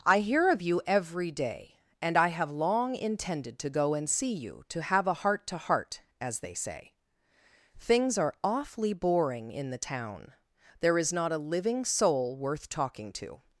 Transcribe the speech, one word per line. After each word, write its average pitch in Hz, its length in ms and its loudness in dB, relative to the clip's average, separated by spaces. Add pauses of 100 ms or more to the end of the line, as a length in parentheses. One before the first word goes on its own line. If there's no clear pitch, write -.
"I 196 160 6
hear 294 280 4
of 214 140 2
you 170 240 2
every 175 420 0
day 135 480 -6 (240)
and 170 160 2
I 170 120 6
have 165 220 -2
long 214 440 0
intended 165 640 -4
to 143 100 -4
go 147 240 2
and 151 160 -2
see 254 240 0
you 123 360 -8
to 165 120 -6
have 190 240 2
a 180 140 0
heart 202 280 0
to 175 120 -8
heart, - 420 0 (180)
as 123 200 -4
they 90 160 -10
say. - 380 -8 (840)
Things 240 400 2
are 160 160 2 (100)
awfully 220 500 -2
boring 156 580 2
in 135 180 -6
the 127 80 -6
town; 117 560 -8 (460)
there 170 180 4
is 170 160 0
not 170 180 0
a 160 60 0
living 180 480 -2
soul 131 500 2
worth 139 320 -4
talking 107 460 -4
to. - 280 -12 (180)